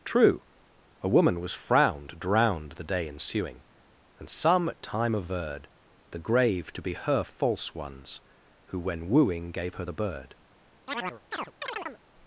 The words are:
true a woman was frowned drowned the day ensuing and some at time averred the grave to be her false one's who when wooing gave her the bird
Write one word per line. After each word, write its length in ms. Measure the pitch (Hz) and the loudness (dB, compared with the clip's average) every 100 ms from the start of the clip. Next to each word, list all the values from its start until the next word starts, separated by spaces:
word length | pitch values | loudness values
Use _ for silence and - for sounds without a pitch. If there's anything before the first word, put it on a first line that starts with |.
true 400 | - 240 202 - _ _ _ _ _ _ | 0 6 6 6 _ _ _ _ _ _
a 60 | 95 | 4
woman 320 | 127 160 87 | 6 6 2
was 140 | 87 | -4
frowned 640 | - - 127 139 73 71 82 | -8 2 4 4 0 -12 -6
drowned 540 | 90 104 117 85 76 | 2 4 4 2 -6
the 120 | - | -10
day 240 | 82 92 80 | -4 -2 -2
ensuing 540 | 73 - 110 80 64 - _ _ _ _ _ | -6 -4 -2 -4 -8 -20 _ _ _ _ _
and 100 | - | -6
some 400 | - 160 180 170 | 0 4 4 2
at 140 | - | -4
time 320 | - 110 117 | -6 0 2
averred 540 | 107 87 92 78 73 - _ _ _ _ | 0 0 -4 -4 -8 -12 _ _ _ _
the 100 | 85 | -10
grave 540 | 80 120 123 92 85 | 0 2 4 0 -4
to 80 | - | -8
be 120 | 90 | -6
her 300 | 87 - 131 | -6 -2 -2
false 500 | 90 - 131 104 - | -2 -2 -2 0 -6
one's 460 | 82 71 67 69 - _ _ _ _ _ | -8 -10 -10 -14 -14 _ _ _ _ _
who 140 | 92 | -4
when 300 | 87 85 85 | -4 -4 2
wooing 420 | 131 120 85 85 | 4 4 0 -4
gave 240 | 87 90 | -6 -6
her 100 | - | -6
the 100 | 87 | -8
bird 440 | 78 104 71 65 - _ _ _ _ - 277 - 117 _ - - _ 554 440 339 220 _ - | -4 -4 -4 -12 -20 _ _ _ _ -10 -8 -8 -10 _ -10 -10 _ -10 -8 -10 -14 _ -20